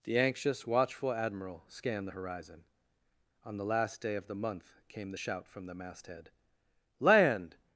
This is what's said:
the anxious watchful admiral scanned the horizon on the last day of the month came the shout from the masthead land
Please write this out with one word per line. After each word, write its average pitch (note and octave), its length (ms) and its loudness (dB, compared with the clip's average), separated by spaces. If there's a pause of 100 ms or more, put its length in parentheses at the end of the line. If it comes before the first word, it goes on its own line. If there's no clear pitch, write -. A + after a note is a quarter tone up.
the A2+ 140 0
anxious C3 480 2
watchful B2+ 480 0
admiral G2 540 -4
scanned G#2 400 -4
the F#2+ 60 -8
horizon F2 540 -10 (760)
on G#2+ 140 -8
the G2+ 80 -4
last A2 360 0
day G#2+ 140 -2
of G2 120 -6
the G#2 80 -8
month G2+ 400 -6 (120)
came G2 240 -10
the F#2+ 60 -8
shout F#2 340 -6
from F#2+ 180 -14
the F2+ 80 -10
masthead F2+ 560 -14 (680)
land C#3 580 6 (200)